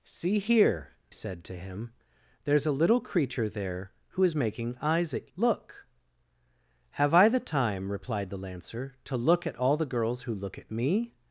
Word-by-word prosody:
"See 195 +5 -1
here!" 215 +1 +4 0.2
said 90 -3 -6
to 90 +2 -9
him, 95 +6 -9 0.5
"there's 145 0 +3
a 145 -3 +1
little 225 +10 +5
creature 130 - -1
there 95 -2 -5 0.2
who 190 - 0
is 170 -4 +3
making 120 -2 -2
eyes 160 +2 +1
at - - -7
look." - - -1 1.0
"Have 145 +2 +1
I 180 +5 +10
the 255 +3 +3
time," 105 -9 -1
replied 100 -1 -4
the 100 - -7
lancer, 95 +8 -8
"to 130 - -3
look 170 +8 +3
at - - -4
all 130 +3 +3
the 160 +1 0
girls 120 -2 -2
who 115 - -4
look 100 -1 -7
at - - -15
me?" 175 - -1
125 Hz, 175 wpm, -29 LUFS, 100-165 Hz, 1.0 s, I